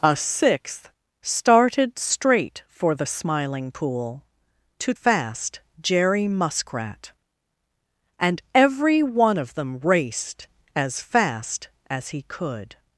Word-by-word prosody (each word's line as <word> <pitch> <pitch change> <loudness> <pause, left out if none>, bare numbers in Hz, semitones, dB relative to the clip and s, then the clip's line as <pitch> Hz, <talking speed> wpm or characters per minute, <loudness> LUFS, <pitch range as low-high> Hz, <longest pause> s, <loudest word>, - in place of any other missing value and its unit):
A 155 -1 +6
sixth 155 - 0 0.3
started 245 +2 +4
straight 255 -5 +1
for 165 -4 -1
the 145 - -4
Smiling 140 -4 -4
Pool 125 -1 -6 0.6
to 255 - -2
fast 210 - -1 0.2
Jerry 185 +3 +2
Muskrat. 145 - -4 1.1
And 175 -1 0
every 280 +4 +5
one 230 - +3
of 130 -5 -7
them 130 -4 -6
raced 155 -7 -1 0.3
as 135 -3 -2
fast 195 - -1 0.2
as 130 -1 -6
he 145 -3 -8
could. 135 - -9
160 Hz, 105 wpm, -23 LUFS, -, 1.1 s, A